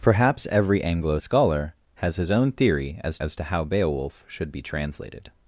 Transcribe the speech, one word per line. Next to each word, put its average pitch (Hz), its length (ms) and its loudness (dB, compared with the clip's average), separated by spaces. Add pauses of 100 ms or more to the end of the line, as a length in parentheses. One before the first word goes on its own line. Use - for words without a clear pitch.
Perhaps 120 480 4
every 101 340 4
Anglo 80 360 0
Scholar 80 560 0 (220)
has 85 200 -2
his 87 140 -2
own 123 220 2
theory 78 520 0
as 82 160 -4
as 78 140 -4
to 87 80 -8
how 82 220 -2
Beowulf 73 640 -2
should 76 240 -8
be 67 120 -10
translated. - 680 -8 (180)